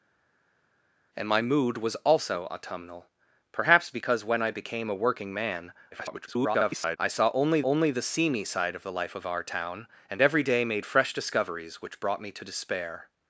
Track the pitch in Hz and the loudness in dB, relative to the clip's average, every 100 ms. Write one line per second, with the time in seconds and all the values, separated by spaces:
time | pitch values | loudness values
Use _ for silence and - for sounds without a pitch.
0 | _ _ _ _ _ _ _ _ _ _ | _ _ _ _ _ _ _ _ _ _
1 | _ - 107 107 117 147 123 113 113 - | _ -8 2 2 4 4 2 0 -2 0
2 | 139 160 - 90 87 87 - 90 87 87 | 4 4 4 -4 -4 -8 -8 -10 -10 -14
3 | - _ _ _ _ - 113 170 - 117 | -18 _ _ _ _ -2 6 6 4 -6
4 | - 117 104 117 113 107 - 117 113 95 | 0 0 2 2 2 -2 -6 -4 -2 0
5 | 120 127 98 98 113 87 87 - - - | 0 0 -6 -4 -4 -4 -8 -20 -18 -10
6 | - - - 120 117 107 101 - 85 82 | -8 -10 -6 0 2 2 2 0 -2 0
7 | 101 - 113 131 147 160 131 151 160 123 | -2 2 2 4 2 4 2 2 2 0
8 | - - 165 120 92 95 87 87 95 90 | -4 0 0 0 -2 -2 -2 -4 -6 -4
9 | 87 95 90 87 - 90 85 92 117 - | -4 -4 -4 -4 -4 -6 -4 -8 -12 -20
10 | _ 98 139 156 135 120 117 107 - 135 | _ 4 4 4 2 2 2 -2 2 2
11 | 127 - - 120 90 85 82 - - - | 2 -4 -2 0 0 -4 -10 -12 -14 -4
12 | 101 101 104 - 95 - - 95 85 85 | -2 -2 -6 -12 -10 -10 -4 -4 -4 -10
13 | - _ | -16 _